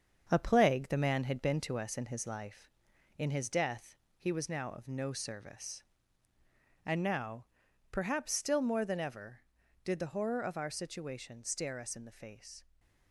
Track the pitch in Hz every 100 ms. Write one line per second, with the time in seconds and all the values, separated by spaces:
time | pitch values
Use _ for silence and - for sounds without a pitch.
0 | _ _ - 175 - 233 185 131 139 143
1 | 143 135 131 131 143 151 - 123 110 -
2 | 120 117 117 110 104 - - _ _ _
3 | _ - 147 139 120 170 147 117 - -
4 | _ _ 180 160 151 156 123 110 120 131
5 | 135 131 - 107 - - - - _ _
6 | _ _ _ _ _ _ _ _ - 165
7 | 190 170 113 113 - _ _ _ _ -
8 | 185 302 - - - 294 247 226 202 180
9 | 156 113 107 123 _ _ _ _ - 175
10 | 165 196 214 240 226 165 151 - 170 -
11 | 151 127 - 117 120 - 147 127 117 120
12 | 117 - 110 107 - - - _ _ _
13 | _